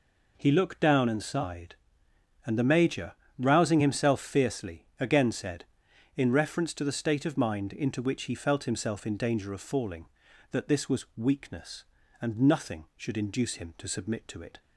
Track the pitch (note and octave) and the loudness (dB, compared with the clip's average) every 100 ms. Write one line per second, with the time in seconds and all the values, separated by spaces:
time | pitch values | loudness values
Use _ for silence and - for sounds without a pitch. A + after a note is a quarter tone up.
0 | _ _ _ _ C#3+ D3+ F#3 - D3+ C#3+ | _ _ _ _ 4 4 2 2 4 6
1 | A#2+ A2 - C#3 F#2 F2 E2+ - _ _ | 4 0 -4 -4 -4 -8 -14 -20 _ _
2 | _ _ _ _ - A2+ B2 D#3+ E3+ - | _ _ _ _ -2 2 4 4 4 0
3 | E2+ - _ - B2+ D#3 D#3 D#3+ C#3+ C3+ | -10 -14 _ -2 4 6 6 4 4 4
4 | D3 C3 - C#3+ B2 - F#2+ E2+ _ _ | 2 2 2 2 2 -2 -12 -12 _ _
5 | B2 D3 C3+ - F#2+ E2+ - _ _ _ | 2 4 4 0 -8 -10 -16 _ _ _
6 | _ - B2+ C3 D3+ - E3 - C#3+ - | _ 0 2 2 2 -2 -4 -4 -6 -2
7 | E3 D3 E3+ C#3 A2+ G#2 G2 G2 C3+ C3+ | -2 -2 -2 -2 -2 -2 -6 -4 -4 -2
8 | B2 B2 - A#2+ - C#3+ - A2 A#2 G2+ | -4 -4 -6 -4 0 -2 -2 -4 -4 -6
9 | A2+ G#2 A#2+ A2+ G2 G2 - C#3+ A2 E2+ | -6 -4 -2 -2 -4 -10 -4 -4 -4 -10
10 | D#2+ _ _ - _ C3 - C#3+ - C3 | -16 _ _ -20 _ -6 0 -2 0 -4
11 | - - A#2 C#3 - F2 - - _ _ | -4 -2 0 0 -4 -16 -14 -18 _ _
12 | _ _ A#2 G#2+ C#3 D#3 - E2 D#2 _ | _ _ -6 4 4 4 -2 -12 -12 _
13 | - A2 G#2 B2 A#2 - E2+ - - - | -6 -4 -4 -2 -2 -4 -12 -12 -8 -8
14 | F#2+ A2+ - F2 E2+ - _ | -6 -6 -8 -16 -16 -18 _